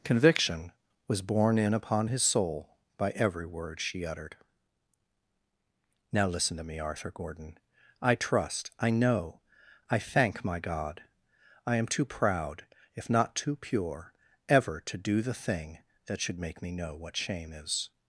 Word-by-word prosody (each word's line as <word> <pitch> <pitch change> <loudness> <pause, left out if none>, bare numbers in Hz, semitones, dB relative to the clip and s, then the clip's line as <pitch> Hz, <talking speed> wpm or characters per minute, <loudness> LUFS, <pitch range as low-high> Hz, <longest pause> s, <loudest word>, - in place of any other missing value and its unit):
Conviction 115 - +5 0.4
was 100 - 0
borne 110 +3 +4
in 105 0 +3
upon 110 0 0
his 125 +2 0
soul 80 -9 +2 0.2
by - - 0
every 85 -6 0
word 80 -1 -8
she 90 -2 -3
uttered. 80 - -9 1.7
"Now 100 -1 +3
listen 85 -1 +1
to 80 - -9
me, 80 0 -9
Arthur 75 0 -6
Gordon. 80 0 -11 0.4
I - - +5
trust, - - 0
I 115 - +3
know, 115 -7 +2 0.5
I - - +4
thank - - +2
my 85 - -3
God! 80 -3 -5 0.6
I 120 0 +2
am 115 0 +1
too 145 +3 +1
proud, 90 -12 -1 0.3
if - - -11
not 115 0 +3
too 145 -1 -1
pure, - - -4 0.3
ever - - +5
to - - -7
do 105 +4 +1
the 125 +2 -3
thing 80 -6 -5 0.3
that - - -5
should 85 - -2
make 85 -2 -8
me 90 - -7
know 85 -4 -7
what 85 +2 -13
shame 85 -6 -3
is. 75 -1 -2
90 Hz, 155 wpm, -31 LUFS, 80-110 Hz, 1.7 s, Conviction